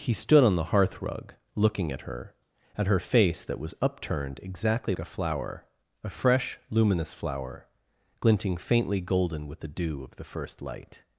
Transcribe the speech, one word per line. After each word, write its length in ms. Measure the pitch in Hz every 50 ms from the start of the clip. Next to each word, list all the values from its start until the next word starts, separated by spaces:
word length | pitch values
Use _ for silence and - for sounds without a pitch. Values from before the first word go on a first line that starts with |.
| -
He 100 | - 110
stood 300 | - - - 151 147 131
on 120 | 110 92
the 180 | 85 80 - -
hearth 260 | 101 98 92 - -
rug 360 | 98 - - - - - - _ _ _ _
looking 380 | 104 104 107 - - 87 78
at 180 | 67 64 - -
her, 240 | 60 62 64 - _ _ _ _ _ _ _ _ _
at 120 | - 101
her 120 | 95 104 90
face 440 | - - - 120 104 87 85 - -
that 160 | - 71 -
was 160 | 71 80 - _ 85
upturned 560 | 82 - - - - 90 73 69 69 67 -
exactly 540 | - 95 92 - - 107 110 117 - - 95
a 140 | - 85 -
flower, 560 | - - 90 82 78 71 60 50 50 - _ _ _ _ _ _ _ _ -
a 60 | 98
fresh, 480 | - - - 127 123 131 - - - - _ _
luminous 420 | 107 110 110 104 95 85 78 - -
flower, 540 | - - 78 67 69 65 64 65 - _ _ _ _ _ _ _ _ _ _ _ _
glinting 380 | - 113 107 104 - 98 90
faintly 420 | 85 - - 120 117 98 78 101 95
golden 480 | 90 90 95 92 92 85 80 76 73
with 120 | 73 71 _
the 80 | -
dew 360 | 76 73 87 87 80 76 67 65
of 120 | 62 -
the 80 | - 76
first 400 | - - 82 71 - - - 69
light. 400 | 67 58 50 50 _ - - _ _ _